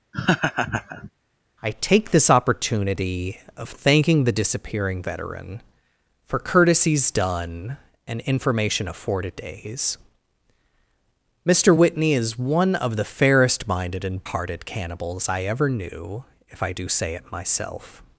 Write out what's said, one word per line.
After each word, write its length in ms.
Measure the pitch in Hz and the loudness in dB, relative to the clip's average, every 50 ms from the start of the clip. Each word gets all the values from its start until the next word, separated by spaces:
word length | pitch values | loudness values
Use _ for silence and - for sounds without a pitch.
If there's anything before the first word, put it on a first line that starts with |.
| _ _ - - - - 233 - - - - - 117 - - 107 - - - - - - _ _ _ _ _ _ _ _ _ _ | _ _ -8 -2 0 0 0 2 0 -4 -2 -2 -4 -2 -4 -8 -8 -8 -16 -16 -16 -18 _ _ _ _ _ _ _ _ _ _
I 120 | - 110 | -6 -6
take 380 | - - - - 190 220 214 - | -6 -6 2 4 4 4 4 4
this 200 | - 160 - - | 2 4 6 6
opportunity 1080 | 135 123 - - 120 - - - 120 104 98 98 98 92 95 92 92 90 90 92 - - - - _ | 4 4 4 2 -2 0 -2 -2 -2 0 0 -2 -2 -2 -2 -4 -2 -4 -6 -6 -8 -12 -20 -20 _
of 120 | - 117 - | -14 -14 -14
thanking 540 | - - - 139 143 156 143 165 165 151 | -14 -2 2 4 4 6 6 6 4 4
the 80 | 131 120 | 4 2
disappearing 720 | 107 110 101 - - - - - - 104 98 95 95 90 | 2 0 -2 -2 -4 -6 -6 -6 -4 -4 -2 -2 -4 -4
veteran 580 | 90 92 82 85 85 87 87 90 90 92 95 117 _ _ _ _ _ _ _ _ _ _ _ _ _ _ | -6 -6 -8 -6 -8 -10 -10 -12 -12 -12 -14 -14 _ _ _ _ _ _ _ _ _ _ _ _ _ _
for 100 | - 123 | -6 -4
courtesies 720 | - - - 180 175 170 165 - - 165 151 143 131 - | -4 2 6 6 6 6 4 4 2 2 2 2 0 0
done 680 | - 107 92 92 90 85 85 85 85 85 90 113 139 - _ _ _ _ _ | 0 0 0 0 -2 -4 -6 -6 -8 -10 -10 -10 -12 -12 _ _ _ _ _
and 140 | - 117 117 | -10 -10 -6
information 680 | - 143 135 131 - 139 120 113 107 101 - - 107 | -2 -2 -2 0 0 0 0 0 0 0 -2 -4 -4
afforded 540 | 87 85 - - - 101 92 92 90 - | -6 -8 -8 -6 -4 -4 -2 -4 -6 -8
days. 640 | - - - - - - 104 117 143 - - - - _ _ _ _ _ _ _ _ _ _ _ _ _ _ _ _ _ _ _ _ _ _ _ _ _ _ _ _ _ | -10 -12 -12 -14 -12 -12 -12 -8 -6 -6 -6 -6 -8 _ _ _ _ _ _ _ _ _ _ _ _ _ _ _ _ _ _ _ _ _ _ _ _ _ _ _ _ _
Mister 280 | 165 180 - - 180 | 2 2 6 6 6
Whitney 420 | 165 156 170 165 - 156 156 156 147 | 8 8 6 4 4 0 2 2 2
is 240 | 127 113 113 110 120 | 2 0 -2 -4 -4
one 360 | 123 131 151 170 185 190 190 | -2 0 2 2 2 2 0
of 220 | - - 123 110 | 0 -2 -2 -2
the 80 | 107 104 | -2 -4
fairest 640 | - - - 143 135 139 131 127 123 - - - 104 | -4 0 2 4 6 6 6 6 4 2 -4 -2 -4
minded 340 | 92 90 90 90 92 92 | -2 -2 -2 -4 -6 -4
and 220 | 95 95 92 92 - | -4 -4 -6 -6 -8
hearted 420 | - - - 87 87 87 80 - | -6 -6 -6 -4 -6 -8 -8 -10
cannibals 640 | - - - 87 82 85 85 87 85 90 95 - | -10 -8 -8 -6 -6 -8 -8 -6 -6 -6 -4 -4
I 140 | - 92 95 | -4 -4 -2
ever 280 | 95 98 113 131 151 139 | -2 -4 -2 0 0 0
knew, 540 | 131 107 87 - - 80 85 90 98 120 139 _ _ _ _ | 0 -4 -6 -8 -10 -12 -10 -10 -10 -12 -12 _ _ _ _
if 160 | _ - - 95 | _ -8 -6 -6
I 80 | 92 | -6
do 160 | 92 - 92 | -4 -6 -4
say 260 | 87 - - 101 82 82 | -4 -4 -4 -4 -4 -6
it 160 | 87 - - | -8 -10 -10
myself. 720 | - 87 90 - - - - 85 - - - - - - - _ _ | -12 -10 -6 -6 -6 -6 -6 -8 -10 -14 -16 -18 -20 -20 -20 _ _